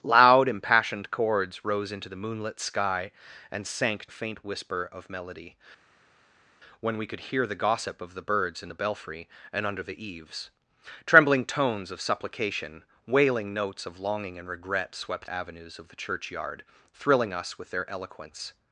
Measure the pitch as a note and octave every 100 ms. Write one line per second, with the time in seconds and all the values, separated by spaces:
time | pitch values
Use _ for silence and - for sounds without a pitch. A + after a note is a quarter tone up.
0 | - A#2 B2 C3 C3 G2+ - A2+ A2 G#2+
1 | G2 - A2 G#2 F#2 - G#2 G#2 G2+ G2+
2 | F#2+ F#2+ G#2+ A2 G#2+ - - G#2 G2+ F#2
3 | F#2+ - - - - G#2+ G2+ - B2 G#2
4 | - - A2+ G2+ G2+ G2 - F2+ F2 F2+
5 | - F#2 F2+ E2+ E2+ _ - - _ _
6 | _ _ _ _ _ _ - - A2+ A2
7 | G#2+ G2+ - C3+ A#2 F#2+ G#2+ A2+ - -
8 | F2 F#2 F2 G#2 F2+ E2 F2+ E2 G2+ G#2
9 | - D#2+ E2+ - - G2+ G#2 F#2+ F#2 D#2
10 | G#2+ E2+ D#2 - - _ _ _ - -
11 | - E3 C#3+ C3+ A#2+ D3+ C3+ G#2 F2+ F2+
12 | - G#2+ G2+ - G#2 - D2+ D#2+ _ _
13 | - C3 C#3 A#2+ G2+ G#2 G2+ G2 F#2 F2
14 | G2 G#2 G2 F2+ F2+ F2 F2+ F#2+ - -
15 | - F2+ - F2+ F2 E2+ E2 - E2 -
16 | - F#2 - E2+ D2+ D2 - - _ -
17 | C#3+ C3+ A2 F2+ - - F#2 F#2 - F#2+
18 | F#2 - D#2 - - - _